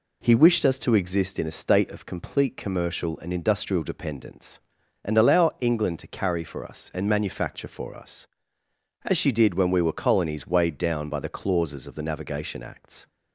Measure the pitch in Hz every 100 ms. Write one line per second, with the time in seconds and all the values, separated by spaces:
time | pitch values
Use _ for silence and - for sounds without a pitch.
0 | _ _ - 117 160 - - 131 - 110
1 | 90 98 92 - 80 - - 104 - -
2 | - 90 - - 139 - 101 92 87 -
3 | 85 78 87 90 85 101 - 92 73 76
4 | 82 69 60 50 - - _ _ _ _
5 | - 110 120 175 165 - 120 117 101 85
6 | - - 95 85 82 71 64 - - 92
7 | 101 104 101 - 85 - - - 60 50
8 | - - - _ _ _ _ _ _ _
9 | - 185 143 113 110 90 92 90 82 -
10 | 127 104 82 76 - 90 87 71 85 78
11 | 76 71 73 - 98 87 82 71 69 69
12 | 76 76 71 73 76 65 57 52 _ -
13 | - _ _